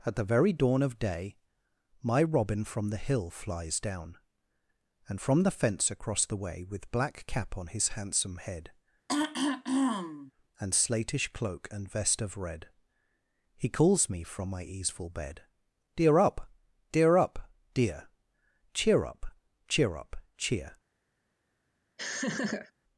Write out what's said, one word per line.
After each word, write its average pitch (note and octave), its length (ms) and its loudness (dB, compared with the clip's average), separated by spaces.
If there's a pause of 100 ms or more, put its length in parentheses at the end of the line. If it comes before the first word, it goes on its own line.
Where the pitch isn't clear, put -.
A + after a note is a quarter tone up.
At A2 120 -2
the A2+ 80 0
very A#2+ 280 4
dawn C3 300 4
of C3+ 160 0
day, F#2+ 400 -4 (640)
My A#2+ 200 4
robin A#2 400 2
from G#2 260 -4
the G#2 140 -4
hill A2 260 0
flies E2+ 500 -6
down, F2 380 -8 (920)
And G2 140 -6
from D3 240 4
the G3 80 4
fence - 400 0
across - 360 -2
the A2 100 -4
way, F2+ 280 -8
With G2 260 -10
black - 360 -2
cap - 300 -4
on F2 120 -8
his - 200 -2
handsome G2 480 -4
head, F2 360 -12 (1900)
And F#2+ 120 -2
slatish - 600 0
cloak - 380 -6
and G2+ 200 -8
vest - 300 0
of G#2 160 -6
red, E2 320 -8 (880)
He - 120 -2
calls F3 420 4
me F2 140 -6
from - 240 -8
my F#2 160 -6
easeful F2+ 460 -6
bed: D#2 340 -10 (500)
Dear D#3+ 240 6
up, - 320 2 (400)
dear E3 260 6
up, - 360 2 (220)
dear! G2+ 340 0 (640)
Cheer F3 320 4
up, - 220 -8 (420)
cheer G2+ 280 2
up, - 200 -12 (220)
cheer! - 360 -4 (2250)